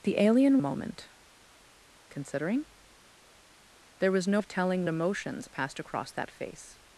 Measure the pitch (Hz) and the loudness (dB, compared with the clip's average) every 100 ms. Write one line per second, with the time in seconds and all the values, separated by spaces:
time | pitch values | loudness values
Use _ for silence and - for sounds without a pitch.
0 | - - 208 240 277 269 139 - - - | 0 4 6 6 6 4 2 -4 -8 -12
1 | - - - - - - - - - - | -18 -20 -20 -20 -20 -20 -20 -20 -20 -20
2 | - 147 143 139 160 247 311 - - - | -14 -12 -8 -6 -2 -4 -4 -18 -20 -20
3 | - - - - - - - - - - | -20 -20 -20 -20 -20 -20 -20 -20 -20 0
4 | 190 190 180 208 - - 185 185 170 165 | 2 2 2 0 0 -2 0 0 0 0
5 | 170 202 - - - - 139 - - 120 | -2 -2 -6 -10 -10 -6 -6 -8 -8 -8
6 | - - - - - - - - - | -6 -8 -10 -10 -12 -12 -20 -20 -20